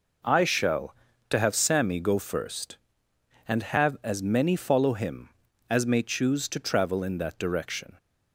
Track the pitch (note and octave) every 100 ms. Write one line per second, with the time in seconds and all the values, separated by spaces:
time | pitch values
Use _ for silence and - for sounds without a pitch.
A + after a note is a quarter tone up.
0 | _ _ - D#3 F3 - F#2+ D#2 C#2+ _
1 | _ _ _ A2+ A2 - - D#3 G#2+ F2
2 | F2+ G2+ - E2 G#1+ - - - _ _
3 | _ _ _ _ - A2+ G#2+ D3 D3 C3
4 | A2+ G2 G2 A#2 D#3+ F3+ - C3+ C3+ G#2+
5 | F#2+ B1+ A#1+ _ _ _ _ A#2+ A#2+ A#2+
6 | A#2 - B2+ C#3 - D3+ - A2 F#2 F#2+
7 | F#2+ F2+ E2 - F2+ F2 - - - -
8 | _ _ _